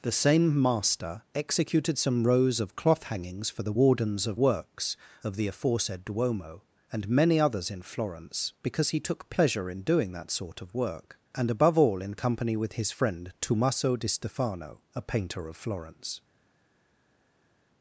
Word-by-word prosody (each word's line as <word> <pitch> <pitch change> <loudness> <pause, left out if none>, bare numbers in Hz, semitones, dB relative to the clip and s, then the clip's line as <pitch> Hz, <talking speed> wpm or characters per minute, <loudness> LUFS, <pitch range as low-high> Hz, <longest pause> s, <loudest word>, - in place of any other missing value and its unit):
The 120 - -2
same 150 +4 +5
master 115 -5 +1
executed 155 +1 +1
some 125 -2 +2
rows 125 0 +4
of 110 -5 -4
cloth 160 -1 +3
hangings 100 +2 -5
for - - -7
the 105 - -3
Wardens 115 -4 +3
of 110 +1 -4
Works 120 -8 0 0.3
of 105 -3 -5
the 105 -2 -1
aforesaid 100 -4 -1
Duomo, 105 -7 -3 0.3
and 105 -2 -5
many 155 +6 +5
others 105 - +1
in 100 -3 -9
Florence, 90 -3 -5
because 155 -2 0
he 155 - -1
took 170 +1 -6
pleasure 120 - +2
in 95 +1 -10
doing 155 - +2
that 85 -2 -10
sort - - -4
of 95 +2 -15
work, 125 -2 -5 0.2
and 125 -2 0
above 155 +8 +5
all 105 -12 +5
in 100 +2 -7
company 115 -2 -1
with 110 -3 -3
his 110 -4 -1
friend 90 -8 -3
Tommaso 125 +2 +2
di 115 -2 -4
Stefano, 95 - -4
a - - -5
painter 90 -6 -4
of 80 - -12
Florence. 85 -7 -8
115 Hz, 160 wpm, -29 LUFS, 95-130 Hz, 0.3 s, same